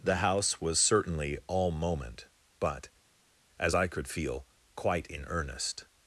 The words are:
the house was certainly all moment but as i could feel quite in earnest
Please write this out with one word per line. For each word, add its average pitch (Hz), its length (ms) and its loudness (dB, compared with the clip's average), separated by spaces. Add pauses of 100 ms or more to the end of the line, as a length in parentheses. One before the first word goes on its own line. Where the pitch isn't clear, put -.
the 95 120 2
house 98 440 2
was 80 200 0
certainly 78 640 4
all 92 240 2
moment 78 580 -4 (320)
but 73 300 -2 (720)
as 85 160 4
i 90 120 4
could 80 220 -6
feel 67 380 -4 (300)
quite 90 320 0
in 73 180 -10
earnest - 600 -6 (180)